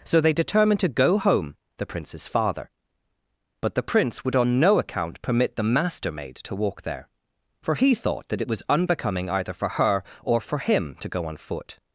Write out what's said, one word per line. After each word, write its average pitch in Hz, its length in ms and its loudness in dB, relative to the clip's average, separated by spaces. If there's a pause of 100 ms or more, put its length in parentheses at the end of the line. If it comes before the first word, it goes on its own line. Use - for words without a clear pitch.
So - 160 2
they 156 140 4
determined 208 480 2
to 190 60 2
go 139 300 2
home 107 380 0 (220)
the - 80 -4
Prince's - 420 -8
father, 101 420 -2 (920)
but 107 120 -2
the 123 80 0
Prince 160 420 0
would 131 120 0
on 123 240 4
no 180 200 4
account 85 420 -6
permit 120 340 0
the 107 80 -2
Master 120 480 -2
maid 71 320 -10
to 98 120 -6
walk 101 280 -4
there, 69 240 -8 (540)
for 156 140 0
he 262 180 4
thought 71 360 -4
that 110 120 -4
it 117 80 -2
was 113 200 -2
unbecoming 123 640 0
either 92 240 -2
for 95 160 -4
her 101 340 2 (200)
or 117 180 2
for - 160 -4
him 101 420 0
to 90 100 -8
go 87 160 -4
on 78 120 -6
foot. - 420 -8 (140)